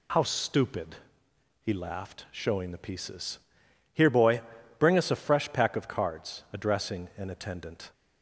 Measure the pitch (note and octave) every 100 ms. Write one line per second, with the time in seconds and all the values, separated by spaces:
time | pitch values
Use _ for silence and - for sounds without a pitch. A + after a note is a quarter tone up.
0 | _ E3 D3 - - D3 B2 - E2 -
1 | _ _ _ _ _ _ - G2 F2 F2
2 | G2 - - - - G2 F2+ F2 - F#2
3 | - - - - _ _ _ _ _ -
4 | D#3 B2 A2+ A#2 - - - _ D#3 F#3
5 | - C3+ - C#3+ - - A2+ A2+ - -
6 | F#2 D#2+ - - _ G2+ G#2 G2+ - F#2
7 | F2 - F#2+ F2+ - F2+ E2+ E2+ - _
8 | _ _